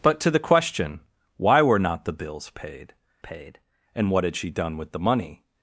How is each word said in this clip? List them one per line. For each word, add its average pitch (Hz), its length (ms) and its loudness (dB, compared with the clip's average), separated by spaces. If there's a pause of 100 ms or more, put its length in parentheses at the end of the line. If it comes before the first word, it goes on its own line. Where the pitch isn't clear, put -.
But 156 200 2
to 170 100 2
the 151 80 2
question: 95 600 0 (360)
why 123 240 6
were 127 160 4
not 87 280 0
the 87 80 -4
bills 76 420 -12
paid - 400 -16 (280)
paid, 80 380 -18 (340)
and 101 160 0
what 95 140 2
had 85 100 -2
she - 160 -6
done 80 280 -4
with 78 140 -12
the 80 80 -8
money 92 440 -2 (180)